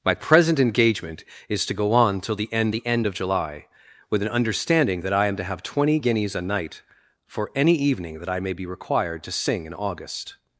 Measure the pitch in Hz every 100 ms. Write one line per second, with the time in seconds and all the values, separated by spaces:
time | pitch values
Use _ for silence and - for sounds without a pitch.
0 | - - - 160 160 147 123 107 117 107
1 | 85 80 - - - 104 - 101 104 120
2 | 110 98 - 104 107 113 110 113 120 120
3 | 107 92 95 95 78 73 - _ - -
4 | _ 104 104 120 113 101 - 165 123 90
5 | 92 98 104 98 92 90 - - 147 156
6 | 120 113 104 92 90 101 80 - _ _
7 | _ _ _ - 104 135 151 165 143 110
8 | 82 78 87 92 95 87 90 90 - 135
9 | 87 82 90 - - 110 80 82 101 85
10 | 78 - - - _